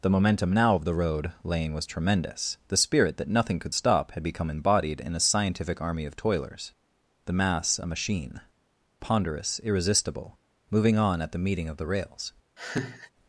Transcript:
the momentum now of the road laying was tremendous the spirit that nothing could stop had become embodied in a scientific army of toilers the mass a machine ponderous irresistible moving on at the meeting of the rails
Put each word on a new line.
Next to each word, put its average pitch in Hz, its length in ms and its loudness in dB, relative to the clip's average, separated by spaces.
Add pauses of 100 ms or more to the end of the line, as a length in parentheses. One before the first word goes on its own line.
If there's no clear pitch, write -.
the 95 80 0
momentum 95 420 4
now 113 240 4
of 85 80 -2
the 82 120 0
road 82 360 0 (120)
laying 82 300 -2
was 76 120 -6
tremendous - 720 -2 (120)
the 95 80 0
spirit 110 400 4
that - 100 -6
nothing 101 320 0
could - 160 -8
stop - 400 2
had 80 100 -8
become 82 260 -2
embodied 78 520 2
in 73 140 -6
a 80 60 -2
scientific 90 600 0
army 82 240 -2
of 73 100 -10
toilers - 580 -4 (520)
the 87 80 -2
mass 92 460 0
a - 80 -8
machine 82 540 -4 (600)
ponderous 85 640 -2
irresistible 98 720 0 (360)
moving 107 260 6
on 95 240 2
at 78 120 -6
the 87 60 -4
meeting 87 280 0
of 78 120 -8
the 80 80 -4
rails - 460 -6 (960)